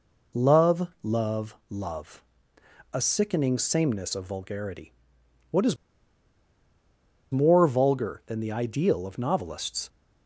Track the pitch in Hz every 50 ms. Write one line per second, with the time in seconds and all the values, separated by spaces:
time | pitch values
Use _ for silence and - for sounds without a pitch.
0 | _ _ _ _ _ _ _ 120 123 131 147 160 165 170 175 170 180 170 _ _
1 | - 110 110 117 110 107 110 110 110 107 - _ _ _ 101 101 98 87 80 78
2 | 73 - - - _ _ _ _ _ _ _ _ _ - - - - _ - 131
3 | - - - - 208 208 - 160 139 131 127 120 - - 160 160 160 147 110 98
4 | 92 - - 98 92 90 101 95 95 - 104 101 104 98 90 - 80 - _ _
5 | _ _ _ _ _ _ _ _ _ _ - 180 214 254 160 - _ _ _ _
6 | _ _ _ _ _ _ _ _ _ _ _ _ _ _ _ _ _ _ _ _
7 | _ _ _ _ _ _ 135 131 143 160 175 180 175 147 120 127 131 139 139 131
8 | 120 95 82 - _ - 117 110 110 110 107 117 123 117 104 139 165 196 131 85
9 | 90 95 90 - 120 143 185 - 95 82 76 - - - - - - - _ _
10 | _ _ _ _ _